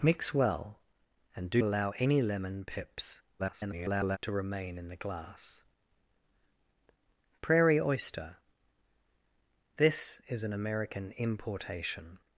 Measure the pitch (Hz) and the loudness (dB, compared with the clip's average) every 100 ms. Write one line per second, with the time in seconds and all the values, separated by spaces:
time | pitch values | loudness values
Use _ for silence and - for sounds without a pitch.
0 | 147 170 - 143 120 80 101 104 _ _ | 4 4 0 2 4 2 -6 -14 _ _
1 | _ _ _ - 90 120 110 104 101 - | _ _ _ -8 2 4 4 2 0 0
2 | 127 143 110 101 95 98 98 - - - | 4 4 4 0 -4 -6 -6 -8 -8 -12
3 | - - _ _ 95 - 101 87 90 101 | -12 -14 _ _ -4 -2 -6 -4 -2 0
4 | 95 95 - 101 98 98 92 87 87 92 | 0 0 -2 -2 -2 -4 -6 -8 -10 -8
5 | 101 87 82 98 - - _ _ _ _ | -8 -8 -10 -14 -14 -16 _ _ _ _
6 | _ _ _ _ _ _ _ _ _ _ | _ _ _ _ _ _ _ _ _ _
7 | _ _ _ _ - 165 165 151 156 135 | _ _ _ _ 4 6 8 6 4 0
8 | - - 80 - _ _ _ _ _ _ | -2 -8 -10 -16 _ _ _ _ _ _
9 | _ _ _ _ _ _ _ - 156 - | _ _ _ _ _ _ _ 4 4 4
10 | - - - 120 107 101 107 110 107 98 | -6 -10 -8 -4 -2 -2 -2 -2 -2 -6
11 | 95 - 117 107 - 98 - 90 - - | -8 -4 -2 -2 -4 -6 -6 -6 -6 -8
12 | 82 92 _ | -12 -20 _